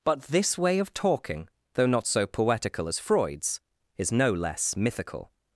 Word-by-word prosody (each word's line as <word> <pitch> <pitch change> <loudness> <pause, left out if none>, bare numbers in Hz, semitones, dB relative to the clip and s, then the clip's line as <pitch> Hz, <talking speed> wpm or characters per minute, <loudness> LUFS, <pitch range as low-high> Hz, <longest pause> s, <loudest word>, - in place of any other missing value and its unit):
But 155 -4 +1
this 180 +8 +2
way 180 +1 +3
of 200 -1 -3
talking, 80 - -1 0.3
though 125 - +4
not 120 -3 +2
so 100 - +3
poetical 110 -5 -1
as 85 - -1
Freud's, 70 +1 0 0.4
is - - -1
no 130 +2 +4
less 85 -3 -1
mythical. 110 +4 -4
120 Hz, 160 wpm, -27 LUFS, 95-155 Hz, 0.4 s, though